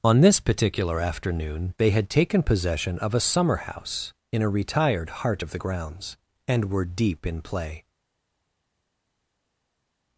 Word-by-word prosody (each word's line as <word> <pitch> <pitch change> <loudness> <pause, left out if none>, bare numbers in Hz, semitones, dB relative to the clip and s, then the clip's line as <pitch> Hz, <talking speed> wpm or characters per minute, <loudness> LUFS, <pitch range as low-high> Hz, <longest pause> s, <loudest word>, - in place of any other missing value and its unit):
On 115 +3 +7
this 195 +2 +9
particular 100 -7 0
afternoon 85 0 -4
they 110 -2 +4
had 105 -1 +1
taken 175 - +3
possession 90 - -1
of 110 +4 -4
a 120 - +3
summer 160 - +3
house - - -7 0.2
in 115 - 0
a 105 - +2
retired 105 - 0
heart - - -3
of - - -7
the - - -6
grounds, 90 +1 -7 0.3
and 115 -6 +1
were 95 -2 -1
deep 90 -3 -2
in 80 -2 -5
play. 80 -4 -7
95 Hz, 140 wpm, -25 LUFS, 85-115 Hz, 0.3 s, this